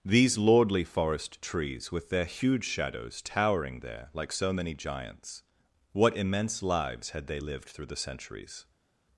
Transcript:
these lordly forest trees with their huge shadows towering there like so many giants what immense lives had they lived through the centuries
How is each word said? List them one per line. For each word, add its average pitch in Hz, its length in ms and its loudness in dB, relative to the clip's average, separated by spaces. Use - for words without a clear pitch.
these 113 320 6
lordly 107 480 6
forest 80 600 -2
trees 71 480 -4
with 85 180 -6
their 90 160 0
huge 127 400 0
shadows 60 560 -6
towering 85 600 -2
there 58 340 -12
like 78 180 -6
so 95 220 -2
many 87 220 -2
giants 67 720 -10
what 110 240 6
immense 101 440 -2
lives 78 500 -2
had 73 160 -8
they 76 120 -4
lived 71 320 -8
through - 160 -12
the 71 100 -10
centuries - 680 -12